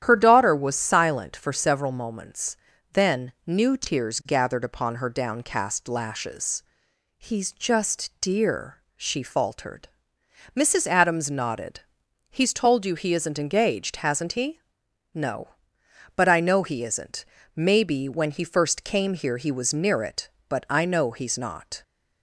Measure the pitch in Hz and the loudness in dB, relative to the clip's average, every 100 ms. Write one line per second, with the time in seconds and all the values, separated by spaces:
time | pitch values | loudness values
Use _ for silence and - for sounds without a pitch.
0 | - 233 226 240 240 147 139 139 - 185 | 6 6 10 8 8 2 0 -2 2 4
1 | 165 135 95 - - 135 160 139 139 127 | 4 0 -6 -8 -6 -2 0 0 0 -4
2 | 117 113 82 - - - _ _ _ - | -8 -10 -14 -10 -10 -10 _ _ _ 0
3 | 196 127 123 _ - 180 247 262 - 143 | 2 0 -6 _ -4 2 2 0 -2 -2
4 | 113 113 - 139 127 123 120 - 120 117 | -2 -6 -2 0 2 0 -4 -4 -4 -2
5 | 127 120 123 117 120 117 101 - - 120 | -4 -4 -4 -6 -6 -4 -4 -6 -6 -6
6 | 113 104 - - - - _ _ _ _ | -6 -8 -12 -8 -8 -8 _ _ _ _
7 | _ _ - 214 190 - - 226 208 - | _ _ -6 -6 -6 -6 0 0 0 -6
8 | - _ 185 196 214 85 135 - _ _ | -8 _ -2 2 2 0 -8 -18 _ _
9 | - 143 120 143 107 - - - - _ | -6 -6 -2 -2 -2 -4 -14 -16 -20 _
10 | _ _ _ - - - 294 381 - 180 | _ _ _ -20 -10 -2 0 0 2 4
11 | 175 165 143 139 120 110 87 - _ _ | 4 2 -2 -2 -2 -4 -8 -14 _ _
12 | _ _ _ - 254 - 247 247 196 170 | _ _ _ -2 -2 2 4 4 0 -2
13 | 185 170 156 151 147 196 226 110 - - | 0 0 0 -4 0 2 2 0 -8 -4
14 | 151 147 170 240 269 320 _ _ _ _ | -2 -2 -4 -4 -4 -8 _ _ _ _
15 | _ 165 139 104 - _ _ _ _ - | _ -6 -4 -6 -12 _ _ _ _ -20
16 | - - 185 170 170 190 180 131 117 - | -10 2 4 6 4 2 0 -4 -4 -6
17 | 73 - - _ _ - 170 214 190 139 | -8 -14 -16 _ _ -2 2 4 2 -2
18 | 135 151 151 143 170 180 160 - - 202 | -2 -2 -4 -2 -2 0 2 -2 -2 -2
19 | 196 180 135 120 151 131 123 147 196 139 | 0 -2 -2 -2 -2 -2 -2 0 0 0
20 | 95 - - _ _ 131 - 143 175 175 | -2 -6 -10 _ _ -4 0 0 2 0
21 | 127 113 123 - 117 80 - - _ _ | 0 -4 -6 -6 -6 -10 -14 -16 _ _
22 | _ _ | _ _